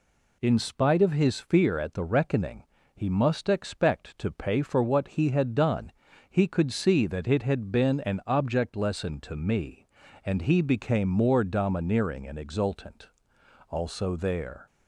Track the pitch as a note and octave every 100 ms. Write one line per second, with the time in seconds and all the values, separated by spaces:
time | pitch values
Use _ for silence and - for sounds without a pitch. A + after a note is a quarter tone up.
0 | _ _ _ _ A#2+ A#2 - - C3+ E3+
1 | F#3+ D3 C#3+ - - F3 D#3+ D#2 D#2 -
2 | E2 A#2+ E3+ B2+ D2 A#1 _ _ _ -
3 | G2 F#2 C3+ D#3+ - G3 - - E3 -
4 | - - F#2+ - - A2+ D3 C3 A#2+ C#3
5 | C3+ - D3+ C#3 B2+ A#2 D#3 A#2 - _
6 | _ - _ - G3 - D3 - F#3 F3
7 | G2+ F#2 F2+ C#3 B2+ C3+ G2+ A#2+ C3 C#3
8 | G2+ G2 - C3+ C3+ B2 A#2 G2+ G2+ G2
9 | F2+ D2 - D2+ E2 A3 - - _ _
10 | - - G2+ G2 F2 F3+ D3 B2 - A2+
11 | F#2+ F#2 A#2 C3 G2+ G#2 G2 F2+ E2+ A2+
12 | G2 C2+ C2+ D2+ D2+ F2+ G2+ F#2 - -
13 | - _ _ _ _ _ _ D#2+ E2+ -
14 | F#2+ F2 F#2+ F2+ B1+ - - _